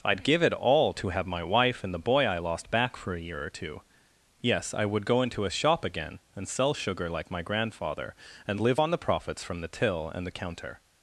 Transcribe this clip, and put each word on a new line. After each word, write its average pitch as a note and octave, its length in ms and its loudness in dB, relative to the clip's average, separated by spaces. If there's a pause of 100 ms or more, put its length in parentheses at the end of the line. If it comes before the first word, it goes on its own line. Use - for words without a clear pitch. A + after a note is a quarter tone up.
I'd G2+ 200 2
give D#3+ 180 4
it C#3+ 120 4
all A#2 400 4
to - 160 -2
have F2+ 180 0
my F2 160 -2
wife A#2+ 400 2
and F#2+ 100 -4
the F2 60 -4
boy B2+ 260 4
I F#2 140 0
lost E2+ 320 -4
back A#2+ 260 2
for - 160 -6
a E2+ 80 -6
year E2+ 220 -8
or F#2 60 -6
two; - 320 -10 (600)
yes, G#2+ 320 2
I G#2+ 120 0
would G2+ 200 0
go B2 160 4
into A#2 240 -2
a F#2 40 0
shop - 360 2
again E2 340 -6 (160)
and F#2+ 120 -8
sell C#3 260 0
sugar F#2 360 -2
like D#2+ 200 -4
my F2+ 120 -4
grandfather, E2+ 760 -4 (320)
and G#2 120 -2
live B2 220 4
on D#3 120 2
the E3+ 60 2
profits - 460 -2
from F2 180 -8
the E2 60 -6
till E2+ 420 -2
and F2+ 160 -6
the F2+ 60 -6
counter. E2+ 500 -8 (220)